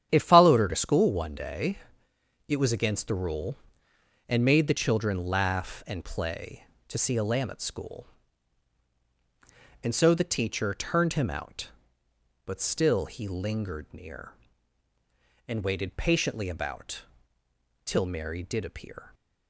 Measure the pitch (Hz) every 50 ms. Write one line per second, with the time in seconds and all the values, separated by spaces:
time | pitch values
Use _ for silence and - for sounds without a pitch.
0 | _ _ - 147 - - 180 170 175 175 139 113 107 90 80 - - - 147 160
1 | 220 208 104 87 80 78 73 73 73 71 73 80 113 185 202 - - - - _
2 | _ _ _ _ _ _ _ _ _ - 147 135 139 120 117 104 117 110 104 -
3 | - - 110 90 90 85 78 78 76 101 143 - - - _ _ _ _ _ _
4 | _ _ _ _ _ - 120 117 120 131 143 156 156 143 143 - - - 113 107
5 | 110 107 98 90 87 90 92 95 98 92 92 92 - - - - - - 104 90
6 | - - - - 85 82 85 - - - - - - _ _ _ _ _ - 117
7 | - - 127 113 107 104 117 131 135 95 92 - - - - - - - - 50
8 | - - - _ _ _ _ _ _ _ _ _ _ _ _ _ _ _ _ _
9 | _ _ _ _ _ _ _ _ - - _ - - - - - - 117 - -
10 | 165 160 170 165 180 - - - 117 104 - - 113 101 98 - - - - 170
11 | 170 165 - 156 135 92 69 73 - - - - - - - _ _ _ _ _
12 | _ _ _ _ _ _ _ _ _ - 98 - - - - - 160 156 120 95
13 | 78 - - - 107 101 92 87 95 107 110 110 107 92 80 76 76 _ - 87
14 | 87 82 71 - - - - _ _ _ _ _ _ _ _ _ _ _ _ _
15 | _ _ _ _ _ _ _ _ _ - 117 110 92 98 95 90 98 90 _ -
16 | - 170 170 160 - - - 110 104 90 85 78 76 71 65 - - - - -
17 | - _ _ _ _ _ _ _ _ _ _ _ _ _ _ _ _ - - 120
18 | 95 90 87 80 78 78 82 87 87 - - 113 92 78 _ - - - - -
19 | - - - _ _ _ _ _ _